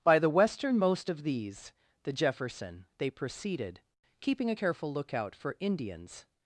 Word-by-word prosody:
By 165 -1 +10
the 160 0 +5
westernmost 200 - +4
of 155 -4 -4
these, 115 -9 -4 0.3
the 140 - -3
Jefferson, 100 -10 -2
they 135 - 0
proceeded, 170 - -6 0.4
keeping 270 -4 +1
a 220 - +1
careful 170 -8 -1
lookout 145 0 -3
for 140 - -6
Indians. 110 - -4
155 Hz, 140 wpm, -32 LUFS, 130-195 Hz, 0.4 s, By